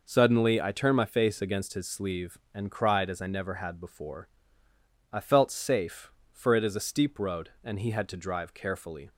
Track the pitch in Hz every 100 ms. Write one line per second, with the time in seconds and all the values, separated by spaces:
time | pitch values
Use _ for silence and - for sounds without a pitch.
0 | - - 120 117 113 113 90 101 139 131
1 | 107 120 110 - 98 98 92 101 90 -
2 | 98 90 87 - _ 104 101 - 110 101
3 | 95 90 92 98 95 90 92 85 87 _
4 | 76 71 - _ _ _ _ _ _ _
5 | _ 107 - 143 135 - - 123 85 -
6 | - _ _ - 127 113 107 101 - -
7 | 147 - 98 87 82 _ 117 104 117 110
8 | 98 90 92 87 82 - 98 92 87 78
9 | 69